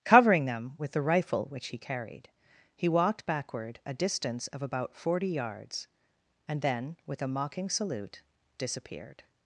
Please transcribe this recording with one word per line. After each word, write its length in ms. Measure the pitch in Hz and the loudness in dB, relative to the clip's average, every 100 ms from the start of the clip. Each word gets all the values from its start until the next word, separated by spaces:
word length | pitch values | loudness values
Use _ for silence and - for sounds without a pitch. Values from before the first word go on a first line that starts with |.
Covering 420 | - 233 233 175 | 12 10 10 4
them 280 | 131 117 123 - | 2 -4 -6 -8
with 160 | 151 | -2
the 80 | 156 | 0
rifle 440 | 143 175 - 107 | 2 2 2 -2
which 220 | 131 135 - | -2 -8 -10
he 100 | 120 | -12
carried, 520 | - 127 113 - - _ _ - _ | -8 -8 -8 -14 -20 _ _ -20 _
he 140 | _ 175 | _ 2
walked 360 | 165 180 220 | 4 2 0
backward 540 | - 151 - 120 110 120 | -4 -4 -4 -8 -8 -10
a 80 | - | -10
distance 540 | 135 190 - 127 120 - | -2 -2 0 -4 -4 -8
of 160 | 135 | -8
about 320 | 135 131 123 | -4 -4 -6
forty 340 | - 165 175 190 | -4 -2 0 0
yards 580 | 156 117 104 107 - - _ _ _ _ _ - | -2 -4 -8 -10 -10 -12 _ _ _ _ _ -6
and 140 | 151 | -2
then, 360 | 143 120 135 165 | 0 0 -4 -10
with 160 | - 143 | -10 -4
a 60 | 135 | -2
mocking 420 | 135 143 - 190 | -2 -4 -6 -4
salute, 520 | - 202 117 98 - _ _ _ - | -4 -2 -4 -8 -14 _ _ _ -8
disappeared. 680 | 127 - - 73 110 135 _ _ | -6 -6 -10 -14 -14 -20 _ _